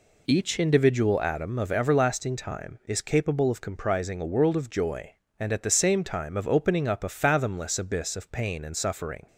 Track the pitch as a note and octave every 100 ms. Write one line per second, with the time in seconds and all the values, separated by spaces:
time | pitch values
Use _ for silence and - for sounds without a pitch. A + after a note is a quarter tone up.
0 | _ _ - D#3 - - D#3+ D3 C3+ B2
1 | G#2+ G2+ D#2 D#2 E2 B2 F#2 F#2 B2 C#3+
2 | B2+ - C3 B2+ - - - - - G#2
3 | - D3+ D#3 C#3+ C3 A#2 - F#2 A2 F#2
4 | F#2 F2+ E2 G#2 D#3 D#3+ B2+ G2 E2+ C2+
5 | - _ _ _ G#2+ A2 G#2+ - F3+ G3
6 | F3 F2+ D#2 G2 G2 D3+ F#3+ F3+ C3+ G2+
7 | F#2+ - C#3+ D3+ A#2+ F#2 E2 - F#2+ F#2+
8 | - G2 - - A2 E2 D#2 E2 G#2 -
9 | D#2+ C2 -